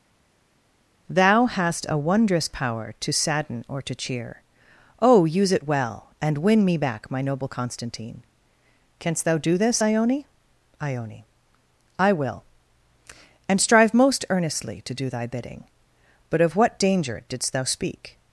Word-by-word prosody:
Thou 195 +7 +5
hast 175 -7 -2
a 155 - -1
wondrous 180 0 +2
power 115 -4 -6
to 150 - -3
sadden 150 -6 -1
or 140 - -8
to 130 0 -8
cheer. 125 -2 -8 0.6
Oh, 230 -5 +7
use 190 +5 +1
it 145 - 0
well, 135 -8 -3
and 150 -1 -1
win 210 +5 +4
me 175 -3 +1
back 135 -6 -5
my 130 0 -3
noble 135 0 -4
Constantine! 120 -2 -9 0.7
Canst 165 -1 -2
thou 165 -1 +1
do 165 +3 +1
this, 225 +2 +2
Ione? 230 +6 +1 0.5
Ione. 120 -6 -8 0.7
I 195 +2 +5
will; 130 - -5 1.1
and 195 0 +3
strive 225 +2 +7
most 260 +2 +4
earnestly 155 - -3
to 130 - -7
do 135 0 -5
thy 120 -1 -6
bidding. 120 0 -11 0.6
But 165 - 0
of 170 +1 +3
what 235 +2 +2
danger 180 - 0
didst 130 -1 -3
thou 130 -1 -3
speak? - - -5
155 Hz, 145 wpm, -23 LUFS, 125-195 Hz, 1.1 s, Oh